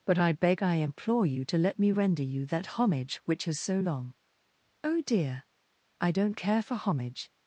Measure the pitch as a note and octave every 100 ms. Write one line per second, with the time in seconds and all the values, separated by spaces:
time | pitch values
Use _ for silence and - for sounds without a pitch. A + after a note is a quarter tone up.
0 | - F3 F3 D#3 F3 F3+ F#3 E3 D3+ -
1 | - A#3+ E3+ C3 C3+ E3 F3+ - G3+ G3+
2 | G3+ D#3+ C3+ C3+ C#3 E3 F#3 - A#3+ C#3
3 | B2+ - - E3 F3 D#3 - F#3+ F#3 C#3
4 | B2 - _ _ _ _ _ _ D4+ E4
5 | - A3 C#3 C3 _ _ _ _ _ _
6 | F3+ E3+ G#3 G#3 F#3+ A3 - A3+ G#3 C#3+
7 | B2 A#2+ - _